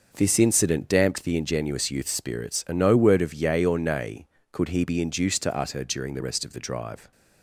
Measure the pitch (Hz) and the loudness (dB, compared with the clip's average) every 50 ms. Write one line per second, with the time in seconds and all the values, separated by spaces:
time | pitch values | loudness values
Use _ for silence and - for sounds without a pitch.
0 | _ _ _ - 101 98 - - 117 113 110 - 107 85 82 73 - - 95 92 | _ _ _ 0 2 2 4 4 4 4 6 2 2 2 0 -2 0 2 2 4
1 | 95 95 92 - - 87 85 82 78 - 82 78 76 73 69 65 - - 69 67 | 4 2 0 -2 -4 -2 -2 -2 -2 -2 -2 -2 -2 -4 -4 -4 -4 -4 -4 -6
2 | 65 - - - _ 64 58 58 58 - - - - - 85 90 92 98 110 117 | -6 -4 -6 -6 _ -6 -8 -8 -8 -6 -6 -8 -6 -4 0 2 4 6 6 6
3 | 113 107 98 90 87 76 80 76 80 80 80 85 87 90 85 85 82 80 76 67 | 8 6 6 6 2 -2 -2 -2 0 0 2 2 2 2 2 0 0 -2 -2 -2
4 | 60 53 52 - - _ _ _ _ _ - - 87 82 90 90 87 - 85 82 | -4 -8 -10 -14 -18 _ _ _ _ _ -4 -4 -4 0 0 0 0 0 0 -2
5 | 82 82 78 87 90 95 92 - - 90 - 71 67 - - 69 65 64 - 67 | -2 -2 -2 -2 -2 0 -2 -2 -4 -4 -4 -4 -6 -4 -6 -8 -6 -6 -6 -6
6 | 65 69 69 65 58 64 - - - - - 58 - - 64 60 57 55 53 - | -6 -6 -6 -6 -8 -6 -6 -6 -8 -8 -10 -12 -8 -8 -8 -8 -8 -10 -12 -14
7 | - _ _ _ _ _ _ _ | -18 _ _ _ _ _ _ _